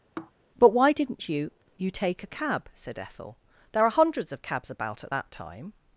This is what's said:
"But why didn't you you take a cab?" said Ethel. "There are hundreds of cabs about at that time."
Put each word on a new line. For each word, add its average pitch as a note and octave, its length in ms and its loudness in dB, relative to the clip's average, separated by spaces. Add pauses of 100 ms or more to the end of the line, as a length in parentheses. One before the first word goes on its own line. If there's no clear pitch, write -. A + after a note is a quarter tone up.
(580)
"But A#3 140 8
why B3+ 200 4
didn't - 360 -4
you D3 220 -2 (280)
you F#3 120 -4
take F3+ 340 -4
a G3 60 -14
cab?" B3+ 460 -6
said - 260 -12
Ethel. - 380 -14 (340)
"There A3 140 4
are A3 60 4
hundreds D4+ 420 2
of - 80 -12
cabs - 280 -6
about A2 320 -6
at - 120 -8
that C#3 200 -4
time." G2 440 -14 (240)